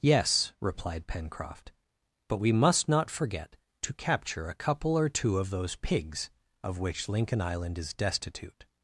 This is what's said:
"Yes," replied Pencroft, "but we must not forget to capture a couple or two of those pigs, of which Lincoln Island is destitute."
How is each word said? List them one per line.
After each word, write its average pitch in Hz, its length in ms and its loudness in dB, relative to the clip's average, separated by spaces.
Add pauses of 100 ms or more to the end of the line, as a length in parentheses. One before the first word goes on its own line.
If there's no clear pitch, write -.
"Yes," - 580 4
replied 85 460 -4
Pencroft, 78 640 -8 (560)
"but 110 100 -2
we 110 140 4
must 135 380 6
not 151 220 2
forget 95 460 -6 (260)
to - 100 -6
capture - 560 -2
a 87 60 -6
couple 160 440 0
or 156 120 4
two 101 280 2
of 98 120 0
those 92 260 -2
pigs, 78 540 -2 (340)
of 92 140 -4
which 90 300 -4
Lincoln 110 340 0
Island 87 360 -2
is 80 140 -6
destitute." - 720 -6 (200)